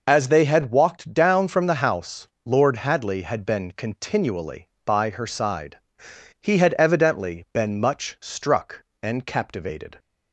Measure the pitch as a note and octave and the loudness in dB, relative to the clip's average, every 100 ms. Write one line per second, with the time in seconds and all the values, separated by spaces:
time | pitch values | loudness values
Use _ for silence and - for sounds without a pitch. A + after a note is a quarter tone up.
0 | - D3 B2+ D#3 D3 D#3 C3 B2 E3 - | 4 2 6 4 6 2 2 2 2 0
1 | D#3+ A2 E3+ F#3 F#3+ F#3+ F3 D3 B2+ F2+ | -4 2 4 4 0 0 0 0 0 -2
2 | - - - _ A#2+ B2+ C#3+ A2+ C3+ D3+ | -8 -18 -20 _ 0 4 4 2 -2 -2
3 | G#2+ F#2+ F2+ A2+ G2 G#2+ F2+ - A2 G#2 | -2 -4 -4 -6 -2 -4 -4 -8 -10 -10
4 | - G#3 D3+ F2+ D#2 C2+ _ _ - G#2 | -4 -2 -2 -4 -8 -12 _ _ -2 0
5 | A2 G#2 A2+ - G#2+ F2 D2 - _ _ | 0 -6 -10 -4 -4 -4 -10 -18 _ _
6 | - - - _ - G3+ F3 - D#3+ E3 | -20 -20 -20 _ 0 4 4 4 2 4
7 | D#3+ B2 F#2 E2+ - A2+ G#2+ G#2 A#2 C#3+ | 2 0 -6 -8 -6 -2 -2 0 -2 -2
8 | - - - - C#3+ C3+ - - _ _ | -12 -14 -16 -8 0 0 -2 -20 _ _
9 | G#2 B2 - C3+ A2 G2 E2 D#2 - - | -6 -6 -4 -6 -4 -8 -8 -10 -14 -18
10 | _ _ _ | _ _ _